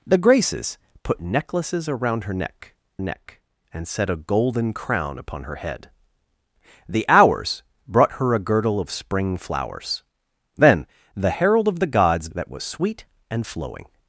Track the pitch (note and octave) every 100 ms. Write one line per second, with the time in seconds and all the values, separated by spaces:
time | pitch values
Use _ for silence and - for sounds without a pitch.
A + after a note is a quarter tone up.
0 | - F#3+ G3 C4 - B1 - - _ _
1 | - - E2+ A#2+ - F3 E3 F3 D#3 B2+
2 | A#2+ A2+ G2 F#2+ E2+ _ - _ _ -
3 | F#2+ - - - _ _ _ F2 E2+ -
4 | F#2+ E2 D2+ G2+ B2+ A#2 A2+ G#2+ - A2
5 | D2 C2 - D2 D2 D2 D#2+ A#1+ - _
6 | _ _ _ _ _ _ _ - - G#2+
7 | - E3+ D#3 A1 - - _ _ - A2
8 | B2+ - B2+ A2+ F#2 A2 A2 G2+ D#2+ -
9 | - F#2+ F#2+ F2+ - C#2+ B1 G1+ - -
10 | _ _ _ _ _ - C#3+ F2+ C#2 _
11 | _ - F#2+ - F#3+ A3+ G#3 E3+ E3+ A2+
12 | F2 E2 D#2+ E2+ - C2 - - G3 A3
13 | - _ _ A2+ A2+ - C#2 - - _